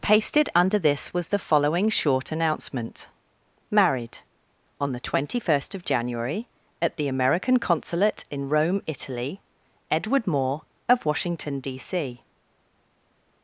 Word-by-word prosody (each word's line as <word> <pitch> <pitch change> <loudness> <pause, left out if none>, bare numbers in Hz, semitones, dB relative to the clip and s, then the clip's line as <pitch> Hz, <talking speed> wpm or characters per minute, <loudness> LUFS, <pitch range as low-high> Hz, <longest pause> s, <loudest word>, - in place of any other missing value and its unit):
Pasted 220 +8 +4
under 185 +4 +4
this 145 -5 +2
was 175 -2 -1
the 205 - +1
following 160 +2 +2
short 140 -11 +2
announcement: 155 -7 -2 0.6
"Married 135 - +2 0.6
on 140 -2 -1
the 125 - -5
twenty 145 - -1
first 160 -2 0
of 180 -2 -9
January, 120 - -2 0.3
at 170 - 0
the 150 -2 -1
American 140 - +2
consulate 180 +1 +1
in 140 -1 -4
Rome, 160 +6 +2
Italy, 135 +3 -4 0.5
Edward 230 +1 +1
Moore, 140 -3 -1 0.3
of 245 -5 +4
Washington, 150 -2 -1
D. 130 0 -6
C. 130 -5 -3
155 Hz, 125 wpm, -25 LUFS, 135-190 Hz, 0.6 s, Pasted